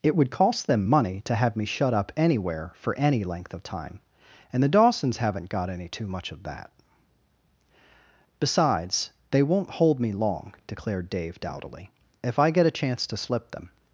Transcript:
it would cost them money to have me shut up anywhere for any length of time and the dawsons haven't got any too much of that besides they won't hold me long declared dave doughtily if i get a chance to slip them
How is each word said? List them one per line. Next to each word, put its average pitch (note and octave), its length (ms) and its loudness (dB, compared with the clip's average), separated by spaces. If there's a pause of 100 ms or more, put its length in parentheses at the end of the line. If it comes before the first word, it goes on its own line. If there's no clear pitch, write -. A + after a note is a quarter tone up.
it D3+ 120 4
would C#3+ 160 4
cost - 360 2
them G#2 220 2
money G#2 380 2
to A#2+ 100 0
have A2 200 2
me G#2+ 100 0
shut B2+ 280 0
up G2+ 220 0
anywhere F#2 600 0
for - 220 -4
any C3+ 260 2
length F2 300 -8
of F2 100 -12
time E2+ 360 -10 (540)
and B2+ 100 2
the C#3+ 60 4
dawsons G3+ 480 4
haven't F#2+ 320 -2
got F#2 200 -2
any F2 180 -8
too G#2+ 200 -8
much F#2 240 -8
of D#2 120 -16
that - 280 -12 (1700)
besides A#2+ 720 0 (200)
they C#3 120 4
won't F3+ 280 0
hold D#3 280 4
me A2+ 120 0
long G2 420 -2 (140)
declared F#2+ 420 -6
dave E2+ 300 -4
doughtily - 520 -10 (320)
if B2 160 0
i D#3+ 120 4
get E3+ 140 4
a D#3+ 60 4
chance B2+ 360 -2
to A2 100 -8
slip - 340 -4
them - 180 -14 (240)